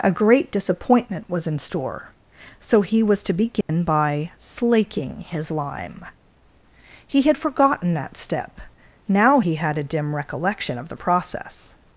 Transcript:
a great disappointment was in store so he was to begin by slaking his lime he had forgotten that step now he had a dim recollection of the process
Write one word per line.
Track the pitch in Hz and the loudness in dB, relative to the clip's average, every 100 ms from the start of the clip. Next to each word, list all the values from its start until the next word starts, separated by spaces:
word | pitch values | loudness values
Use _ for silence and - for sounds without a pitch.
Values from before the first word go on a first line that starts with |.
a | 196 | 0
great | 175 214 269 - | 2 6 6 4
disappointment | 202 - 180 - 247 247 170 - | -2 -2 -4 4 2 2 -10 -6
was | 175 | -4
in | 160 151 | -2 -4
store | - - 127 80 - _ _ _ - - | -4 -4 -4 -8 -14 _ _ _ -20 -14
so | - 220 | 2 2
he | 185 220 | 4 2
was | 214 196 | 2 2
to | - | 0
begin | 175 233 - - 160 | 0 0 -2 -2 -2
by | 170 151 151 147 160 - | 2 0 0 -2 -6 -8
slaking | - - 233 226 208 - 131 - 170 | -8 -2 2 2 2 -4 -8 -10 -8
his | 160 151 | -8 -4
lime | 156 143 127 87 - - _ _ _ _ _ _ _ - - _ | -6 -6 -8 -12 -14 -20 _ _ _ _ _ _ _ -20 -20 _
he | 277 | 2
had | 277 294 | 4 2
forgotten | 311 262 277 - 175 | -2 2 2 2 0
that | 165 - - | -2 -4 -8
step | - 147 - - - _ - _ - | -4 -4 -6 -16 -20 _ -20 _ 0
now | 196 240 285 | 4 6 4
he | 170 156 | 2 0
had | 160 156 | -2 -4
a | |
dim | 143 156 147 | -4 -4 -2
recollection | 147 143 139 180 208 - 123 | -4 -6 -4 -4 -4 -6 -6
of | 165 | -8
the | - | -6
process | - 180 - - - - - - _ | 0 0 0 -8 -8 -12 -12 -16 _